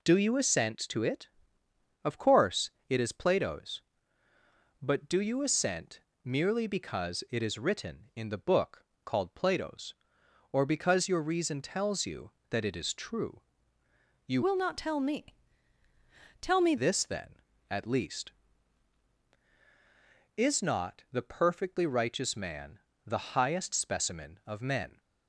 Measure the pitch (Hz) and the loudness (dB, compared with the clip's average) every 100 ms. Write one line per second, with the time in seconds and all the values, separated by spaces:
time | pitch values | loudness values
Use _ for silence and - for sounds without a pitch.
0 | - 185 208 262 262 - 110 113 - 117 | 6 4 4 2 2 2 0 -4 -6 -2
1 | 120 262 - _ _ _ _ _ _ _ | -2 -2 -10 _ _ _ _ _ _ _
2 | 151 - - 254 101 - - _ _ 127 | -6 2 6 8 6 0 -6 _ _ 0
3 | 120 - 180 190 107 73 - - _ _ | 0 0 2 2 0 -6 -10 -14 _ _
4 | _ _ _ _ _ _ _ _ 135 143 | _ _ _ _ _ _ _ _ -2 -2
5 | 143 175 208 254 285 - 107 85 - - | 2 0 2 -2 0 0 0 -4 -10 -20
6 | _ _ 123 131 180 233 220 196 - 98 | _ _ -4 0 2 0 -2 -4 -4 -4
7 | 87 90 - 120 110 110 135 214 95 69 | -4 -6 -4 -2 -2 -2 -2 -2 -6 -12
8 | - - 110 101 - 170 - - _ _ | -16 -10 -6 -4 2 2 2 -8 _ _
9 | - 107 90 - 185 170 90 - - - | -4 -2 -2 -2 0 0 -4 -10 -16 -16
10 | _ _ _ _ _ 135 139 156 180 185 | _ _ _ _ _ 0 2 2 4 2
11 | 180 180 151 170 165 147 - 190 208 196 | 2 0 0 -2 -2 -6 -6 -4 -2 -2
12 | - 69 65 _ _ 117 104 90 76 - | -4 -6 -12 _ _ -2 -2 -4 -6 -8
13 | - 226 135 - _ _ _ _ _ _ | -8 -4 -6 -8 _ _ _ _ _ _
14 | _ _ - 127 359 381 370 320 311 294 | _ _ -2 2 2 2 0 -2 -4 -2
15 | 269 285 - _ _ _ _ _ _ _ | -2 -4 -8 _ _ _ _ _ _ _
16 | _ - - _ - 370 339 302 135 196 | _ -20 -20 _ 2 4 4 4 2 0
17 | - 82 - - _ _ _ 101 107 127 | -2 -6 -8 -20 _ _ _ -6 0 -2
18 | 90 - - _ _ _ _ _ _ _ | -2 -8 -12 _ _ _ _ _ _ _
19 | _ _ _ _ _ _ _ _ _ _ | _ _ _ _ _ _ _ _ _ _
20 | _ _ _ - 262 269 170 107 90 - | _ _ _ 0 2 2 0 0 -2 -8
21 | _ 127 - - 175 170 185 - 170 123 | _ -6 -6 2 2 2 -4 0 2 2
22 | 117 - 127 - 90 73 71 - _ _ | 0 -2 -6 -4 -6 -8 -12 -18 _ _
23 | - 110 - 139 127 175 - - - 95 | -4 -4 0 0 2 0 -4 -4 -2 -2
24 | - 85 76 92 - 107 127 131 73 - | -2 -4 -12 -16 -12 -8 -4 -4 -4 -12
25 | _ _ | _ _